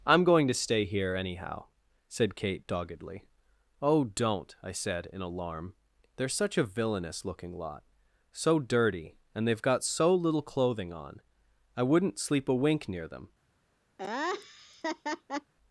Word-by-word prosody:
"I'm 165 +3 +8
going 170 -5 +7
to 125 - +3
stay 110 -3 +2
here 95 -2 -1
anyhow," 95 -1 -6 0.4
said - - 0
Kate - - -4
doggedly. 85 -2 -7 0.6
"Oh, 150 0 +5
don't," 110 -3 -2
I - - -8
said 85 0 -3
in 95 - -9
alarm. 90 0 -8 0.4
"They're 130 - -2
such 200 +9 0
a 170 - +6
villainous 105 - -3
looking 90 0 -9
lot 80 -6 -10 0.5
so 160 0 +3
dirty 110 - +1 0.2
and 110 +1 -1
they've 115 -2 +1
got 130 -2 +3
so 170 +3 +5
little 165 -4 +2
clothing 125 -10 -1
on. 80 -5 -14 0.6
I 125 - +2
wouldn't 170 +8 +4
sleep 140 -3 0
a 130 - +5
wink 150 0 +2
near 85 -4 -7
them. 65 -4 -16
110 Hz, 140 wpm, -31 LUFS, 90-145 Hz, 0.6 s, I'm